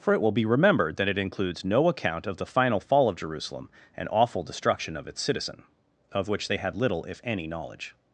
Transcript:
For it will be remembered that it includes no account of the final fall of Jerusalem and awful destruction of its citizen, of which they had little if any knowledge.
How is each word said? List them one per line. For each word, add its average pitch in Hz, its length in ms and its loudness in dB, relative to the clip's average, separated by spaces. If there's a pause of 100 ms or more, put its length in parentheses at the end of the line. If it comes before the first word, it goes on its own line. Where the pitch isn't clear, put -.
For 101 140 4
it 87 60 0
will 107 100 4
be 110 140 2
remembered 113 520 4
that 98 100 2
it 98 120 0
includes 95 440 -2
no 110 240 4
account 90 380 -2
of 98 120 -6
the 95 100 -4
final 127 320 2
fall 135 280 4
of 95 80 0
Jerusalem 73 540 -8 (240)
and - 160 -8
awful 107 340 2
destruction - 520 -2
of 73 100 -10
its - 140 -12
citizen, - 440 -4 (460)
of 98 200 -4
which 101 180 -2
they 104 80 0
had 92 180 -4
little 98 300 0
if - 180 -12
any 101 240 -4
knowledge. 78 480 -10 (200)